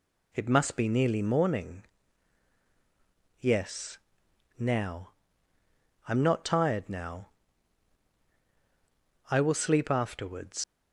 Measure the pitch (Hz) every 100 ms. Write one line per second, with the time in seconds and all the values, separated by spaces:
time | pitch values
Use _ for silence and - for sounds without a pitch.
0 | _ _ _ - 113 131 139 - 113 117
1 | 127 107 104 131 180 127 85 90 - _
2 | _ _ _ _ _ _ _ _ _ _
3 | _ _ _ _ 127 107 90 - - -
4 | _ _ _ _ _ - 120 117 98 85
5 | 90 _ _ _ _ _ _ _ _ _
6 | - 117 156 - - 165 160 107 95 92
7 | 85 87 104 _ _ _ _ _ _ _
8 | _ _ _ _ _ _ _ _ _ _
9 | _ _ - 135 147 151 - 156 147 135
10 | 120 - 92 90 92 - - _ _